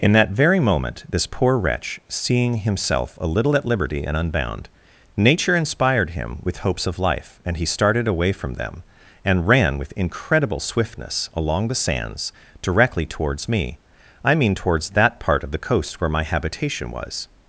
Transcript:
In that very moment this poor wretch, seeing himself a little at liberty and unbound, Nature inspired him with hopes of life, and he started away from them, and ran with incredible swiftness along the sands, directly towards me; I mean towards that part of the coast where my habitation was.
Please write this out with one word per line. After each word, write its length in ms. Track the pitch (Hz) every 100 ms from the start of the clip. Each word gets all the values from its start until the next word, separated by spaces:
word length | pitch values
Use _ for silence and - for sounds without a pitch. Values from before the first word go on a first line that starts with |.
In 120 | 110
that 180 | 110 98
very 280 | 101 151 190
moment 460 | 120 78 60 - -
this 200 | 87 -
poor 320 | - 127 131
wretch, 400 | 85 58 - - _
seeing 460 | - - 123 123
himself 600 | 117 104 95 - 67 62 -
a 60 | 82
little 280 | 87 131
at 120 | 147 -
liberty 360 | 117 69 71
and 140 | 71 78
unbound, 500 | 82 76 60 53 - _ _ _ _
Nature 400 | - 107 160 -
inspired 560 | 175 156 - 131 127 82
him 280 | 80 58 60
with 180 | 90 -
hopes 280 | 98 90 95
of 100 | 90
life, 400 | 92 67 - -
and 120 | 90 85
he 80 |
started 420 | 82 - 104 113 113
away 240 | 85 90
from 240 | 98 67
them, 260 | 58 57 - - _ - -
and 240 | 98 92 85
ran 300 | 131 85 69
with 140 | 67
incredible 680 | - 90 - - 156 139 69
swiftness 680 | - - 214 - - - -
along 320 | - 78 82 113
the 80 |
sands, 560 | 127 - 65 55 - - - - -
directly 420 | - 90 127 -
towards 420 | 78 - 76 71 -
me; 320 | 113 64 - _ _ - -
I 100 | 127
mean 220 | 156 113
towards 360 | 92 92 80 -
that 280 | 101 113 -
part 240 | - 73
of 80 | 69
the 100 | -
coast 400 | - 113 - -
where 80 | 80
my 140 | 78
habitation 680 | 78 80 80 - 147 - 60
was. 380 | 58 - - - _